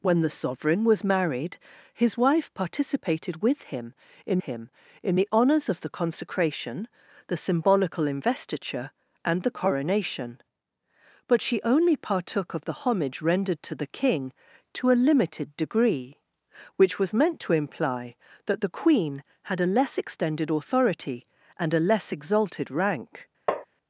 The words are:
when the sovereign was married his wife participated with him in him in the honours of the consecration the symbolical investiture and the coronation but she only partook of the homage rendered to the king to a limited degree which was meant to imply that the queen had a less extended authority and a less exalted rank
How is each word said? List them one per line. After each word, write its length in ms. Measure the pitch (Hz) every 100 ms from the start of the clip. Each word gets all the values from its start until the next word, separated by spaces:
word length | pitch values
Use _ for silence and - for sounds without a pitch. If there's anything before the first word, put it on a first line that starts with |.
when 200 | 190 170
the 100 | 156
sovereign 520 | - 139 127 151 180
was 200 | 226 214
married 540 | 196 190 175 127 - - - - -
his 240 | - 240 -
wife 340 | 247 320 -
participated 880 | - 180 - 277 - - 160 - 160
with 200 | 214 294
him 300 | - 127 117 - _ -
in 140 | - 185
him 300 | - 117 113 _ _ -
in 140 | - 180
the 120 | 196
honours 380 | 220 247 302 -
of 120 | 175
the 80 | -
consecration 1000 | - 170 - - - 165 - - 131 226 _ _ - -
the 120 | 170
symbolical 680 | - 175 196 196 180 - 147
investiture 840 | 139 226 - - 151 - 131 135 _ _ _ -
and 160 | 175
the 80 | 240
coronation 880 | - 190 139 147 208 185 - 120 120 _ _ _ _ _ _ _ _ -
but 160 | 240
she 180 | - 233
only 320 | 226 277 349 302
partook 580 | - 190 - 208 180
of 120 | 160 -
the 200 | - 254
homage 360 | 214 139 -
rendered 420 | 156 185 190 170
to 100 | -
the 140 | 139 147
king 440 | - 269 160 131 _ _ _ _
to 180 | - 254
a 100 | 247
limited 540 | 262 294 180 - 147 -
degree 640 | 156 220 240 143 123 - _ _ _ - - -
which 240 | 190 -
was 120 | 190
meant 280 | 214 330 294
to 180 | - 160
imply 560 | 147 - 151 123 120 - _ - -
that 160 | 208
the 80 | 190
queen 540 | - 330 277 156 139 - _ -
had 140 | 180
a 140 | 180
less 240 | 208 277 -
extended 540 | - - 160 156 156
authority 720 | 151 - 254 247 - - 120 _ _ _ -
and 160 | 165
a 60 | 160
less 320 | 170 214 -
exalted 580 | 151 147 214 208 - 135
rank 580 | 135 196 147 - - - _ - - - _